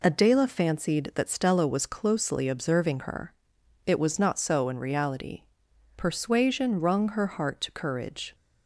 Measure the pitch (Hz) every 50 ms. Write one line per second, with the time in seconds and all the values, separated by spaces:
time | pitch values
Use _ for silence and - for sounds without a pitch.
0 | - 180 151 - 202 220 254 269 269 254 - - 175 160 156 156 - - 156 151
1 | 139 - _ - - - - - - 185 185 180 160 139 127 139 - - - -
2 | - 208 220 220 - - 147 131 135 131 131 127 - - 165 175 165 160 139 135
3 | - - - - - - _ _ _ _ _ _ _ _ _ _ _ - 175 -
4 | 156 156 156 - 202 185 - - - - 165 143 127 127 127 123 123 131 143 147
5 | 147 143 135 127 - - - - _ _ _ _ _ _ _ _ _ _ _ -
6 | - 175 - - - - 233 233 254 262 254 - 262 247 214 175 160 175 185 202
7 | 214 214 214 214 202 190 - - 156 143 - _ - - _ - - 151 131 123
8 | 117 - - - - - - _ _ _ _ _ _